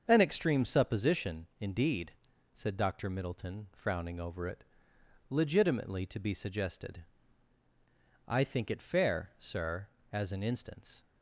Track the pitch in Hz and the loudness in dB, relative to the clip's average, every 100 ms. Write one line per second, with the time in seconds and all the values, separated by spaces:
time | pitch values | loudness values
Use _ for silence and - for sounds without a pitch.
0 | - 233 170 - 165 139 117 147 123 110 | 8 8 8 4 4 4 4 4 4 2
1 | 123 175 95 80 82 _ 101 95 151 107 | 2 2 -2 -6 -12 _ -4 0 2 0
2 | 82 - _ _ _ - 107 98 98 - | -6 -14 _ _ _ -6 -4 0 0 0
3 | 101 92 90 87 90 101 101 - 107 90 | -4 -4 -4 -6 -8 -8 -12 -6 -2 -2
4 | 85 87 85 90 87 - - _ _ _ | -4 -6 -6 -4 -6 -6 -18 _ _ _
5 | - - _ 139 156 180 185 120 - 92 | -20 -20 _ -2 2 4 4 2 -2 -6
6 | 95 - 101 95 104 98 92 - - 87 | -4 -4 -4 -4 -4 -4 -4 -4 -12 -12
7 | - _ _ _ _ _ _ _ _ _ | -20 _ _ _ _ _ _ _ _ _
8 | _ _ - 123 143 135 107 110 - 175 | _ _ -2 0 0 -2 -4 -6 -2 2
9 | 156 82 85 _ - 98 82 87 104 _ | 2 0 -4 _ -8 -4 -2 -4 -8 _
10 | _ 104 98 98 107 123 - - - - | _ -4 -4 -2 -2 -4 -6 -14 -18 -18
11 | _ _ | _ _